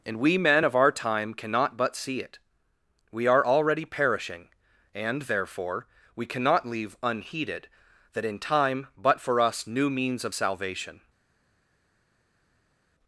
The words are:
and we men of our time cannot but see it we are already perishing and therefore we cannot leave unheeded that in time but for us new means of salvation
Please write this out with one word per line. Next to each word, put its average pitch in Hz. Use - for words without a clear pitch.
and 113
we 151
men 160
of 127
our 135
time 110
cannot 117
but 123
see 131
it -
we 117
are 127
already 151
perishing 101
and 113
therefore 95
we 117
cannot 131
leave 110
unheeded 113
that 113
in 104
time 135
but 131
for 123
us 117
new 131
means 127
of 104
salvation 95